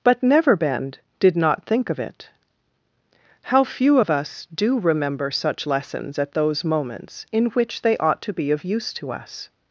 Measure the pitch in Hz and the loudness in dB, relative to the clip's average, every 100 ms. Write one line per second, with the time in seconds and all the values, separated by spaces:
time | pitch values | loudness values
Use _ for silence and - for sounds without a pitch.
0 | 247 247 247 294 320 185 151 127 135 - | 4 2 4 4 4 2 2 -2 -6 -10
1 | _ _ 185 165 160 - - 233 233 143 | _ _ 2 4 2 0 0 -2 -2 -6
2 | 113 - - _ _ _ _ _ _ _ | -6 -10 -20 _ _ _ _ _ _ _
3 | _ _ _ _ - 262 262 - 262 285 | _ _ _ _ 0 2 2 2 4 4
4 | 185 143 151 - - 160 220 262 175 156 | 4 0 -2 -12 -14 -2 0 2 2 2
5 | 143 135 139 - 156 - 151 139 - 123 | 0 -2 -4 -2 -4 -4 -2 -2 -2 -8
6 | 117 143 143 160 151 151 165 156 131 110 | -6 -4 -2 0 0 0 -2 -2 -2 -10
7 | - - - 220 233 170 233 - 226 220 | -14 -18 -4 -2 0 0 -2 -2 -2 2
8 | 156 - - 180 143 147 180 220 - - | 0 0 -4 -4 -2 -2 -2 -4 -6 -10
9 | 139 123 117 - - _ _ | -10 -10 -12 -18 -18 _ _